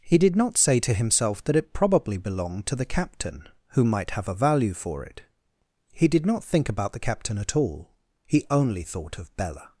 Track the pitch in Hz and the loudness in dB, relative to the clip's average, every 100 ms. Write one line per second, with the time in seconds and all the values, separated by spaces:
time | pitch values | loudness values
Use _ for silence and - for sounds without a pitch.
0 | - 170 190 180 247 - - 127 - 92 | 4 4 6 4 2 2 4 4 2 0
1 | 113 - 113 101 - 151 - - 196 190 | 2 2 0 -2 0 0 0 0 4 4
2 | - 98 101 95 87 90 - 131 127 - | 2 -6 -4 -4 -4 -6 -6 -4 -2 -2
3 | 185 _ - 71 - _ _ - 117 104 | -2 _ -10 -10 -18 _ _ 2 4 2
4 | 92 - 101 95 139 151 110 90 87 71 | -2 -6 -6 0 2 2 0 -4 -8 -8
5 | 62 - - _ _ _ _ _ _ - | -10 -16 -20 _ _ _ _ _ _ 0
6 | 160 160 170 226 - 165 139 107 101 - | 2 4 0 -4 0 0 0 -4 -6 -4
7 | - 110 - 104 101 151 123 73 - _ | -4 -4 -4 -4 -2 0 -2 -4 -14 _
8 | _ _ _ 147 - 143 135 95 82 92 | _ _ _ 0 2 0 0 -2 -8 -10
9 | 78 - 85 - 92 - - _ | -10 -14 -12 -6 -6 -8 -18 _